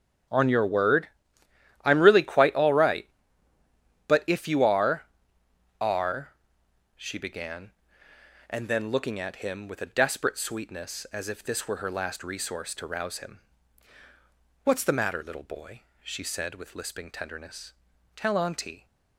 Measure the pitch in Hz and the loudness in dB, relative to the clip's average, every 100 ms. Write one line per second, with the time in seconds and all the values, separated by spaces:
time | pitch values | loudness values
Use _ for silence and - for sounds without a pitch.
0 | _ _ _ 123 131 120 104 101 101 151 | _ _ _ 2 4 4 4 4 4 4
1 | - _ _ _ _ _ _ _ 139 147 | 2 _ _ _ _ _ _ _ 2 8
2 | 180 208 - - 139 - 151 143 156 85 | 10 8 4 4 6 6 4 4 4 2
3 | - _ _ _ _ _ _ _ _ _ | -8 _ _ _ _ _ _ _ _ _
4 | - 151 - 170 - 147 120 98 110 160 | 2 2 2 -2 0 2 4 4 2 0
5 | _ _ _ _ _ _ _ _ 110 92 | _ _ _ _ _ _ _ _ -2 0
6 | 90 110 143 _ _ _ _ _ _ _ | -2 -4 -10 _ _ _ _ _ _ _
7 | - 107 95 - 85 87 101 _ _ _ | -12 -10 -10 -10 -10 -12 -16 _ _ _
8 | - - - _ - 117 117 113 107 131 | -20 -20 -20 _ -12 -10 -2 -2 0 -2
9 | 135 104 92 - 101 95 101 95 87 - | -2 -6 -8 -8 -8 -8 -10 -12 -6 0
10 | 135 - - - - 110 - 90 87 - | 0 0 -4 -4 -8 -8 -8 -12 -10 -12
11 | - 104 98 104 - 113 - 95 98 92 | -12 -10 -8 -8 -6 -6 -6 -6 -4 -4
12 | 92 - 87 95 - 85 82 - 80 85 | -6 -6 -10 -8 -8 -8 -10 -12 -8 -6
13 | 87 - - - _ _ _ _ _ - | -6 -10 -14 -20 _ _ _ _ _ -20
14 | - _ _ _ _ _ - 262 - 135 | -20 _ _ _ _ _ 0 2 0 0
15 | 104 85 78 76 71 76 82 117 _ _ | -2 -4 -10 -14 -12 -14 -14 -20 _ _
16 | - - 90 - 85 90 90 87 87 - | -14 -10 -8 -6 -8 -8 -14 -12 -10 -12
17 | 85 - 80 80 80 - - _ _ _ | -14 -12 -12 -12 -14 -18 -18 _ _ _
18 | _ - 220 202 175 170 - 82 _ _ | _ -8 -4 -2 -2 -6 -12 -16 _ _
19 | _ | _